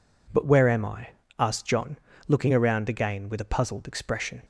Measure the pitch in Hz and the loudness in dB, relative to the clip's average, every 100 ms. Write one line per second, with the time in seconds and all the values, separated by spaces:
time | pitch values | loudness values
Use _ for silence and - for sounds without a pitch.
0 | _ _ - 151 139 139 127 117 104 107 | _ _ -2 -2 4 6 6 2 -2 -8
1 | 120 _ _ - 123 - - 113 135 151 | -14 _ _ -4 -2 -2 -2 -2 -2 -14
2 | _ - - 147 156 127 117 110 107 110 | _ -18 0 2 4 4 4 2 -2 -2
3 | 107 101 101 107 104 - 123 98 - - | -4 -4 -8 -8 -4 -2 -2 -6 -10 -12
4 | - 110 - 120 | -6 -6 -6 -10